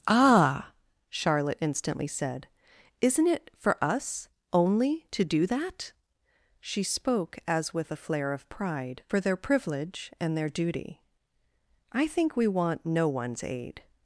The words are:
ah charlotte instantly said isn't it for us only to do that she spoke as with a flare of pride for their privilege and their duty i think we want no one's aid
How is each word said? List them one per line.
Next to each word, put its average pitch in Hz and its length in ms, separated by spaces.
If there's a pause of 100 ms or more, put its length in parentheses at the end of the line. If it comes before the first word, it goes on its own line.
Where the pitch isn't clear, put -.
ah 214 640 (360)
charlotte 147 520
instantly 147 460
said 131 400 (540)
isn't 254 260
it - 300
for - 260
us - 460 (220)
only 214 600
to - 120
do 160 240
that 311 460 (680)
she - 240
spoke - 640
as 160 260
with 165 180
a 156 40
flare 147 380
of 139 160
pride 143 580
for 202 120
their 190 160
privilege 175 840
and 160 180
their 156 120
duty 170 520 (920)
i 277 160
think 320 280
we 233 120
want 175 380
no 165 220
one's 123 360
aid - 400 (220)